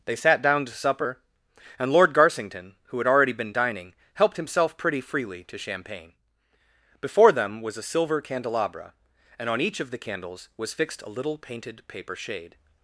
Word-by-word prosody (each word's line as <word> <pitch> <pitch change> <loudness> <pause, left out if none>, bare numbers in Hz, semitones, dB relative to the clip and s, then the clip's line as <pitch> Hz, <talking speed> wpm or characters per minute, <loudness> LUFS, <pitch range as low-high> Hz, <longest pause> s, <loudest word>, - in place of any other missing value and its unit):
They - - -3
sat 160 +4 +5
down 145 0 +3
to 120 - -12
supper, 130 +1 -2 0.6
and 125 +1 -2
Lord 180 +4 +7
Garsington, 100 - +3
who - - -9
had 120 - -2
already 135 0 +6
been 110 -3 -7
dining, 100 -7 -2 0.2
helped 210 0 +3
himself 165 0 0
pretty 150 -6 -1
freely 125 - -6
to - - -13
champagne. 80 +1 -10 0.9
Before - - +7
them 105 +2 -3
was 110 -1 -8
a 110 - -10
silver 155 +3 -1
candelabra 125 -4 -5 0.5
and 115 -1 -5
on 115 +1 -1
each 205 - -1
of 160 -5 -6
the 125 - -8
candles 95 -5 -10
was 110 0 -7
fixed 160 0 -3
a - - -14
little 140 +8 -6
painted 115 -5 -13
paper - - -11
shade. 85 -2 -10
125 Hz, 180 wpm, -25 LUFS, 110-150 Hz, 0.9 s, Lord